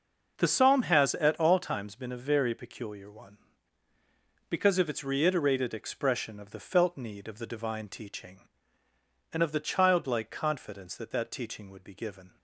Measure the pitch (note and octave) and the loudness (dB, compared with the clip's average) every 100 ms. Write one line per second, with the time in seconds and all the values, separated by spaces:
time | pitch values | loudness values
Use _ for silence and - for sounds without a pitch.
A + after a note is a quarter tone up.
0 | _ _ _ - E3+ - C4 C#4 D#3 D#3+ | _ _ _ -2 0 6 6 6 4 4
1 | C#3 - D3+ D#3 D#3+ F3+ - A#2 G#2 - | 4 4 2 4 4 4 2 -4 -4 -8
2 | B2+ B2 B2+ D3 B2 A#2 B2 - A2+ G#2 | -8 -6 0 2 2 -2 -8 -8 -8 -8
3 | G2+ G#2+ A#2+ G#2 _ _ _ _ _ _ | -14 -16 -18 -20 _ _ _ _ _ _
4 | _ _ _ _ _ E3+ G3+ F3+ D3+ - | _ _ _ _ _ 2 2 4 0 -2
5 | C#3 C3+ E3+ F3+ C#3+ C3+ B2 G#2+ - - | -2 2 2 4 2 2 -2 -4 -10 -2
6 | C#3 A#2+ - G#2 G2+ G#2+ - F3+ F3 C#3+ | 0 0 -4 -12 -12 -12 0 2 2 0
7 | A#2+ G2+ G#2 G#2+ A2 A2+ A2 A2 G#2 - | -8 -8 -10 -10 -8 -6 -4 -4 -8 -10
8 | G#2 - F#2 F#2+ _ _ _ _ _ _ | -10 -12 -14 -20 _ _ _ _ _ _
9 | _ _ _ E3 D#3+ D3 - - F#3 F3+ | _ _ _ -2 0 0 -2 2 4 4
10 | C3+ A#2+ A2 - D#3 D3+ - G2 F#2 - | 2 -2 -2 -4 -4 -4 -8 -12 -10 -10
11 | A2+ B2 A#2 - A#2 - G2+ F#2+ F#2+ F#2+ | -4 -4 -4 -6 -8 -8 -12 -14 -16 -8
12 | A2 F#2+ F#2 _ | -8 -8 -20 _